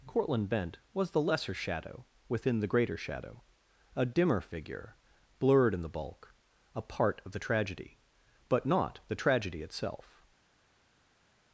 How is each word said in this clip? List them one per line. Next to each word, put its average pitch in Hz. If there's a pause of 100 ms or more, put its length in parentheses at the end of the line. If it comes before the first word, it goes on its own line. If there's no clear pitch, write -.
Cortland 117
Bent 95 (140)
was 190
the 160
lesser 156
shadow - (220)
within 117
the 104
greater 117
shadow, - (520)
a 127
dimmer 127
figure - (420)
blurred 131
in 87
the 80
bulk, - (400)
a 113
part -
of 98
the -
tragedy, 107 (500)
but -
not 131
the 107
tragedy 98
itself. - (1300)